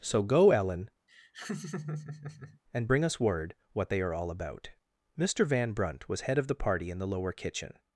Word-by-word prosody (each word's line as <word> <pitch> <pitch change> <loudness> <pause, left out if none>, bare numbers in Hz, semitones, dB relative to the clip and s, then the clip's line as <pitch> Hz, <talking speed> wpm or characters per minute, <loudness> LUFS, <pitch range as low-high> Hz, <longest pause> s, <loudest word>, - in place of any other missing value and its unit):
So 110 -4 +2
go, 165 - +9
Ellen, 95 - +2 1.8
and 120 -1 -2
bring 135 +6 +4
us 165 - -1
word 85 -8 0 0.2
what - - -2
they 95 -1 0
are 90 -3 -1
all 85 0 -4
about." 85 +1 -9 0.5
Mister 180 +4 +3
Van 120 -5 +1
Brunt 90 -10 -4
was - - -3
head 130 +2 0
of 140 - +2
the - - 0
party 90 -1 -1
in 90 - -8
the 95 0 -4
lower 95 -2 -2
kitchen. - - -7
100 Hz, 180 wpm, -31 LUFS, 90-130 Hz, 1.8 s, go